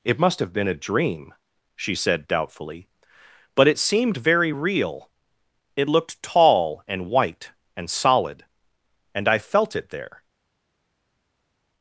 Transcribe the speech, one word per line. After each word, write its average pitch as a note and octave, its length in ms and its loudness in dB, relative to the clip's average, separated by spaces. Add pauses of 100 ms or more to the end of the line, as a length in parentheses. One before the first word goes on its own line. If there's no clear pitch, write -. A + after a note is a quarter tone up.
"It A#2 160 0
must F3 200 2
have F#2+ 120 -2
been G2+ 160 0
a F#2 60 0
dream," F#2 580 -2 (440)
she - 180 -6
said E2+ 340 -2
doubtfully, D#2+ 600 -6 (640)
"but C3+ 140 4
it D3 100 2
seemed A3 400 -2
very E3 340 0
real. C#3 600 -6 (640)
It C#3 140 -2
looked D#3+ 340 0
tall G2+ 640 4
and F#2 200 -6
white G#2 440 -2 (240)
and F2+ 160 -10
solid, G#2+ 560 0 (680)
and G2+ 140 -2
I A2 140 4
felt - 340 0
it - 140 -6
there." - 340 -14 (1600)